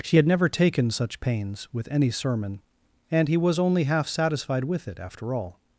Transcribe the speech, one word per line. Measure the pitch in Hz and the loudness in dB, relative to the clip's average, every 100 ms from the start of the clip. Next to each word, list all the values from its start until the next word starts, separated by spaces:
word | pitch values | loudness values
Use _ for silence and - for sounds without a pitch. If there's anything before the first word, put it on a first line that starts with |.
She | - 160 | 6 4
had | 151 | 6
never | 180 175 | 2 2
taken | - 175 - 120 | 2 2 2 0
such | - 120 - | 0 -4 -4
pains | 127 113 98 101 - | -2 -2 -4 -8 -8
with | 120 113 | -8 -2
any | 147 135 | 0 0
sermon, | - 139 117 101 98 _ _ _ _ _ | 0 -2 -2 -4 -8 _ _ _ _ _
and | 160 156 | 0 2
he | 165 | 2
was | 170 170 | 2 2
only | 180 180 | 2 2
half | 143 160 143 | 2 0 -2
satisfied | - 160 147 - 131 | -2 0 -2 -2 -2
with | 131 175 - | -2 -4 -6
it | 87 | -10
after | 85 - 113 | -12 -10 -6
all. | 127 90 - _ | -6 -6 -12 _